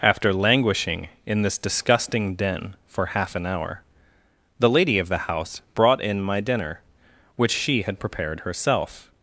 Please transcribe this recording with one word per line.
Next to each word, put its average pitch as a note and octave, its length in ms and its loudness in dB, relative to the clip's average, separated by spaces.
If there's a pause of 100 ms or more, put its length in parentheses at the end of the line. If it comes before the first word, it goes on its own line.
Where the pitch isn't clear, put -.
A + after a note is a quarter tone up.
After G#2 300 4
languishing G2 760 2 (180)
in G#2+ 160 0
this G2+ 160 -2
disgusting G#2+ 720 0
den F#2+ 400 -4 (140)
for F#2 200 -4
half G2 280 -2
an F2 100 -4
hour, E2+ 380 -4 (760)
the A#2+ 100 6
lady C#3 280 4
of F2 120 0
the F2+ 200 -2
house E2 320 -6 (140)
brought A#2+ 260 6
in G2+ 200 -2
my G2 180 -2
dinner, G#2 400 -4 (560)
which A#2+ 160 2
she C3 300 0
had G2 180 -6
prepared D#2+ 420 -6
herself. - 720 -2 (120)